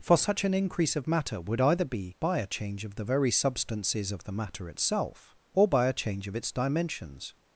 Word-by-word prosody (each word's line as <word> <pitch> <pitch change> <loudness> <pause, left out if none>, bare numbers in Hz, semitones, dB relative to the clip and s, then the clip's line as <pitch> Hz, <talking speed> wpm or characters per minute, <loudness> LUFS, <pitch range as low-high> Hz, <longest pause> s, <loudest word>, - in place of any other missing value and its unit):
For 175 - +6
such 205 +4 +1
an 195 -1 +2
increase 185 -4 +1
of 150 -2 -3
matter 160 - 0
would 110 +9 -2
either 170 +7 +4
be 95 - -7
by 170 0 +1
a 100 - -4
change 100 0 -5
of 105 -2 -10
the 105 - -6
very 130 +3 +2
substances 110 -6 +1
of 100 - -8
the - - -10
matter 100 -3 -6
itself, 85 - -1 0.2
or 200 +2 +7
by 130 -8 +4
a 130 - +2
change 100 -4 -4
of 100 - -8
its 115 - -2
dimensions. 135 - -3
125 Hz, 215 wpm, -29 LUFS, 100-160 Hz, 0.2 s, or